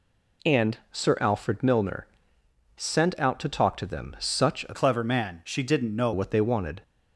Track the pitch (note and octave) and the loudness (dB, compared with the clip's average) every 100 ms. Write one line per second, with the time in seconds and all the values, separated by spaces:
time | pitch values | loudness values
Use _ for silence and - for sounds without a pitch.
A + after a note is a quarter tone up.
0 | _ _ _ _ E3 C3 A2 A2 _ - | _ _ _ _ 2 4 2 -2 _ -2
1 | - - A2+ G#2 - G#2 C3 A#2+ G2+ - | 0 2 0 0 -2 0 2 2 2 -4
2 | - _ _ _ _ _ _ - - - | -14 _ _ _ _ _ _ -12 -4 0
3 | E3+ - C3+ - D3 - G#2+ - G2 C#2+ | 0 2 -2 -2 -6 0 0 0 -8 -8
4 | B1+ - - - C3+ - - - C#3 A#2 | -10 -8 -6 0 0 0 -12 0 2 2
5 | A2+ B2+ G#2 E2+ - - B2+ D3+ A#2+ G#2+ | 0 0 -2 -8 -8 -6 0 0 0 0
6 | B2 F#2+ F#2+ A2 G#2+ A#2 E2+ F#2+ _ _ | 0 0 0 2 2 0 -2 -8 _ _
7 | _ | _